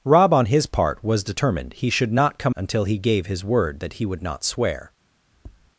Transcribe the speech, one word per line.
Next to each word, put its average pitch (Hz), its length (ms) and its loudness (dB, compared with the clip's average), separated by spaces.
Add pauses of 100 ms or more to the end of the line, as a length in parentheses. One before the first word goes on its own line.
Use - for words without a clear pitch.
Rob 170 300 6
on 127 140 4
his 143 180 2
part 78 380 -2
was 107 200 0
determined 95 500 -2
he 123 180 -4
should 117 200 0
not 135 280 0
come - 160 -2
until 98 300 -2
he 101 140 0
gave 101 260 0
his 92 180 -6
word 92 380 0
that 87 140 -8
he 117 100 -4
would 92 160 -4
not 78 240 -6
swear. 80 460 -4 (880)